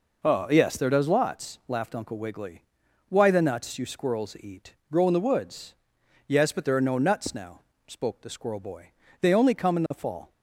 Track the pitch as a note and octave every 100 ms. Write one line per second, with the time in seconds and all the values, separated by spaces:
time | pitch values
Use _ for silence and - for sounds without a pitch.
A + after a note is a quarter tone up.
0 | _ _ D#3+ A#2 A2 D#3 A#2 - C3 C#3
1 | C#3+ G#3+ E3 - - - - A#2+ A2+ A#2+
2 | G#2+ A2+ A2 G2+ G2 E2 _ _ _ _
3 | _ F#3+ G3+ F3+ D#3 A#2+ - - B2 -
4 | C#3 A2+ G#2 - G#2 F#2+ - _ _ D#3
5 | F3+ F3 A3+ A3+ F2+ - - _ _ _
6 | _ _ - C#3+ D3+ - C#3 C3 C3 B2+
7 | D#3 G#3+ - A2 F2+ E2+ _ _ _ -
8 | B2 - A#2 - A#2+ G#2 G2 E2+ F2 _
9 | _ _ F3+ G3 C4 A3+ F#3 E3+ E3 -
10 | B2+ F2 - _